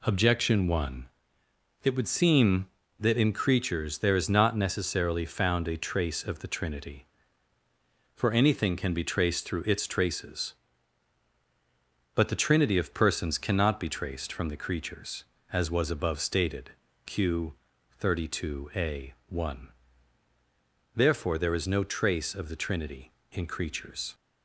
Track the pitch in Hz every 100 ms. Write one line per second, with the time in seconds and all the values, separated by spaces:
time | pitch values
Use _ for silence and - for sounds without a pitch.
0 | - 95 117 120 - 107 90 82 69 65
1 | 64 _ _ _ _ _ _ _ 139 127
2 | 110 - 175 151 110 92 95 _ _ _
3 | 107 117 107 104 - 127 - 85 78 -
4 | 104 95 82 104 110 113 95 - 92 95
5 | 87 85 82 - 92 87 82 82 - 98
6 | 87 78 - 82 - - 85 73 73 71
7 | _ _ _ _ _ _ _ _ _ _
8 | _ _ 120 113 143 139 98 87 95 85
9 | 82 - 87 82 - 85 101 101 - -
10 | 90 - - - - - _ _ _ _
11 | _ _ _ _ _ _ _ _ _ _
12 | _ - 107 107 - 156 143 92 82 -
13 | 107 - 85 - - 98 104 104 82 -
14 | 71 67 - - 80 76 - 85 - -
15 | - - - _ _ 92 82 85 78 78
16 | 82 78 - 95 87 71 - - _ _
17 | - - 92 85 82 - _ _ _ _
18 | 101 82 78 - 78 71 71 98 82 71
19 | 67 - _ 85 80 67 67 _ _ _
20 | _ _ _ _ _ _ _ _ _ 110
21 | 135 147 92 80 85 85 80 98 95 -
22 | 107 85 - 98 78 80 - 90 73 67
23 | - _ _ - 82 - 82 - - -
24 | - - _ _